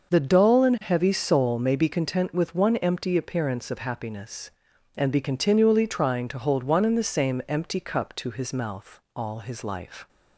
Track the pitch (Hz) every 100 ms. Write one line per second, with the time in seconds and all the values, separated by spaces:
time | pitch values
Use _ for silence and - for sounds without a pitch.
0 | _ 175 135 180 214 247 262 247 - 175
1 | 185 196 - 147 123 120 127 135 156 175
2 | 160 185 185 175 170 170 208 233 180 175
3 | 180 180 - 170 147 123 - 123 123 120
4 | 113 104 98 - - _ _ _ _ -
5 | 139 139 139 131 - 214 220 220 220 -
6 | 143 123 123 127 127 135 127 165 220 233
7 | 220 - 135 127 - 151 165 185 - 139
8 | 101 - 127 110 127 131 113 95 - -
9 | _ - 110 110 107 117 110 92 90 -
10 | - _ _